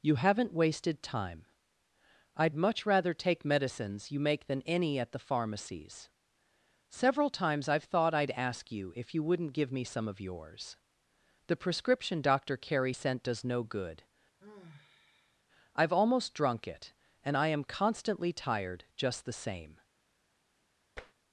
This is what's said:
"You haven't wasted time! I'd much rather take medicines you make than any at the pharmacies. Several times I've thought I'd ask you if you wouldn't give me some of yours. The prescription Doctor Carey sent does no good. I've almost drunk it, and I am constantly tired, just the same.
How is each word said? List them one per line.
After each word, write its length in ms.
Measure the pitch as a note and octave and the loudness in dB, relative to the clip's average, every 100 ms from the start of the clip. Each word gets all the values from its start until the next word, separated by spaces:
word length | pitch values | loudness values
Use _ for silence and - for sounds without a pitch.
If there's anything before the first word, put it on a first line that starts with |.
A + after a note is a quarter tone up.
"You 120 | D3 | 4
haven't 380 | C#3 F3+ G#3 A#3 | 4 4 4 0
wasted 500 | E3 D#3+ D#3 E3+ D3+ | 4 2 2 -2 -2
time! 420 | - A#2+ F#2 E2 - _ _ _ _ _ _ _ _ | -4 -4 -4 -8 -16 _ _ _ _ _ _ _ _
I'd 200 | - D#3+ | 0 0
much 320 | D3+ F#3+ - G#3+ | 4 0 2 2
rather 260 | G3 F3 | 4 4
take 320 | D#3+ F#3 E3+ | 0 0 0
medicines 640 | D3 D3 C3+ - G#2+ G2+ - | 2 2 2 -2 -6 -6 -6
you 100 | C#3+ | -2
make 280 | D3 D3+ - | 0 0 -2
than 160 | C3+ | -6
any 340 | D3+ F3 E3 C#3 | -2 0 0 0
at 140 | A#2 | -4
the 80 | C3 | -6
pharmacies. 880 | - B2+ A2 G#2 - F2 D2 - - _ _ _ _ _ _ _ _ | -2 -2 0 -6 -8 -12 -12 -18 -20 _ _ _ _ _ _ _ _
Several 400 | - B3+ C4+ D4 | 0 2 2 0
times 400 | - F3 D3 C#3 | 2 0 0 2
I've 140 | D3+ | 0
thought 320 | - F3 E3 | 2 2 4
I'd 160 | D#3 C#3+ | 2 0
ask 400 | - B2+ A#2 - | 0 -4 -4 -8
you 220 | A2 F#2+ | -8 -6
if 180 | A#2 A#2+ | -8 -4
you 80 | D#3+ | -4
wouldn't 320 | D#3 F3 D#3+ | 0 0 0
give 180 | C#3 C3+ | -2 -2
me 120 | C3 | -2
some 240 | A#2+ - A2 | -4 -4 -4
of 120 | G2 | -4
yours. 580 | F#2+ F2 D#2 F#2 - - _ _ _ _ _ _ | -8 -8 -12 -14 -16 -16 _ _ _ _ _ _
The 100 | - | -4
prescription 680 | E3+ F3+ E3 - - - E3+ | -2 -2 -2 2 2 2 0
Doctor 360 | C#3 C3+ - C3 | 4 2 2 -6
Carey 360 | - C#3+ C3 | 0 2 2
sent 320 | B2+ C#3 B2+ | 0 -2 -2
does 200 | - A#2 | -2 -2
no 180 | B2 B2 | -2 -2
good. 420 | A2 G#2 F2 D#2+ _ _ _ _ G#3 G#3 E3+ C#3+ _ _ _ _ _ _ _ _ _ - | -2 -6 -6 -10 _ _ _ _ -20 -20 -20 -20 _ _ _ _ _ _ _ _ _ 0
I've 160 | D#3 | 4
almost 420 | F3+ A3+ B3+ - | 6 6 4 0
drunk 320 | - C#3 A#2 - | 2 2 2 -6
it, 280 | - - _ _ _ | -12 -16 _ _ _
and 120 | C#3 C#3+ | -2 2
I 120 | D#3 | 2
am 180 | D3+ C#3 | 0 -4
constantly 680 | - G#3 G#3+ - G3 F3 | 0 0 2 -4 -2 -2
tired, 540 | - C#3 A2 F#2 F2+ - - | -4 -2 -2 -2 -8 -14 -4
just 300 | C3 - - | -4 -4 -8
the 100 | - | -8
same. 460 | - F#2 D#2 D#2+ _ _ _ _ _ _ _ _ _ _ _ - - _ _ | -6 -8 -12 -20 _ _ _ _ _ _ _ _ _ _ _ -20 -20 _ _